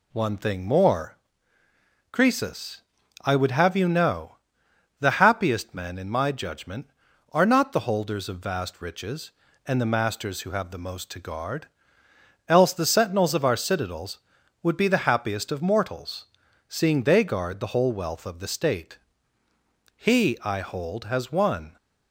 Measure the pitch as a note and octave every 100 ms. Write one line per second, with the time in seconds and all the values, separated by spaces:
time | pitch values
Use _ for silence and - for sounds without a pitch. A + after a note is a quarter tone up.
0 | _ A2+ G#2+ G#2 A2 F#2 F#2 D3 F#3+ F2+
1 | D#2 _ _ _ _ _ _ _ _ _
2 | _ - C4 A#3+ F#2 - - - _ _
3 | _ - - C#3 C3 B2+ F3+ F#3+ F3+ E3+
4 | E3+ F2 - _ _ _ _ _ _ _
5 | C#3 - G3 A#3 E3+ A2+ - F#2+ F2 F2+
6 | F#2+ A#2+ C#3 C#3 F2+ D#2 - G#2 - _
7 | _ _ _ D3+ G3+ C4 C4+ - - G#2+
8 | G#2 G2+ G2+ F#2 G2 F#2 F2+ - F2 -
9 | F#2 D#3 - _ _ _ - C3 A2+ A2+
10 | A2+ - G#2+ F#2 F#2 G2 F2+ F#2 F2+ F2+
11 | - F#2 F2 D#2+ E2+ C#3 - _ _ _
12 | _ _ _ _ - E3+ F#3 - D#3+ -
13 | A3 G3 F3 D#3 C3+ A#2 - F#3 G2+ E2
14 | F#2+ - _ _ _ _ E3+ D#3+ G3 F3+
15 | - A#2+ A2 G#2 - D3 F3+ G#3+ - D#2+
16 | - - - _ _ _ _ - E3 D3+
17 | B2 F#3+ G3 G2 F2 G2 A2 B2 B2+ G#2
18 | E2+ E2 G2 E2+ F#2+ - D#3+ F#2+ - -
19 | _ _ _ _ _ _ _ _ _ _
20 | - B3 F#3+ A#2 G#2 G2 - F#2+ E2+ G#2+
21 | G#2+ B2+ B2 E3 G3+ F#2 D#2 _ _ _
22 | _